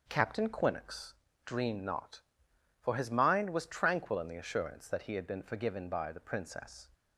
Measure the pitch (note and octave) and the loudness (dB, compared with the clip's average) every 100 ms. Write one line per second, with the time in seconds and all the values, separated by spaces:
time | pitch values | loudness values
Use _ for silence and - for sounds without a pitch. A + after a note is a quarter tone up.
0 | - - A3 - A3 - C#3+ - - - | 0 2 4 4 0 4 2 2 -10 -12
1 | - - _ _ - A#2+ B2 G#2 F#2+ F2 | -12 -18 _ _ -4 0 2 0 -2 -2
2 | - - _ _ _ _ _ _ - A#2+ | -6 -20 _ _ _ _ _ _ 0 0
3 | A#2+ A#2 C#3 F#3+ G3+ E3 - - E3 F3 | 0 6 6 6 2 -2 -4 2 4 4
4 | - G2 E2 E2+ - A2+ D#2+ - - F#2+ | 0 -2 -2 -8 -2 -2 -2 -6 -4 -4
5 | - G2+ F2+ G2 - G#2+ A2 F#2+ F2+ F2 | -2 -4 -2 -6 -4 -2 -2 -2 -4 -2
6 | D#2 D#2+ - A2 D#2+ - - - - _ | -4 -8 -4 -4 -4 -10 -12 -18 -20 _
7 | _ | _